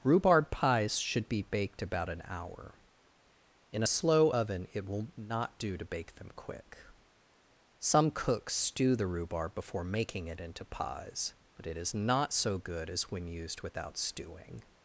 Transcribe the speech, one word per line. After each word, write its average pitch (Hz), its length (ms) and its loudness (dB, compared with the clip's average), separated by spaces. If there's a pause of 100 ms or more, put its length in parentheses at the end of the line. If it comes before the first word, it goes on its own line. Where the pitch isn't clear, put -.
Rhubarb 165 460 6
pies 120 480 4
should - 320 0
be 104 140 0
baked 101 400 -2
about 90 260 -4
an 85 160 -6
hour, - 480 -10 (960)
in 110 120 0
a 110 120 4
slow 156 380 6
oven 107 460 0
it 101 120 -4
will 104 300 -4
not 113 420 -4
do 98 200 -4
to - 80 -8
bake - 300 -8
them - 200 -16
quick. - 400 -12 (1040)
Some 156 320 4
cooks - 400 -2
stew - 440 2
the 107 100 0
rhubarb 85 480 -4
before - 300 -6
making 95 440 -4
it 90 100 -8
into 85 280 -12
pies, - 680 -8 (240)
but - 100 -14
it 80 120 -6
is 87 160 -4
not 123 400 0
so 101 240 2
good 85 320 -6
as 87 200 -2
when 87 160 -6
used 82 360 -8
without 80 340 -8
stewing. - 720 -8 (180)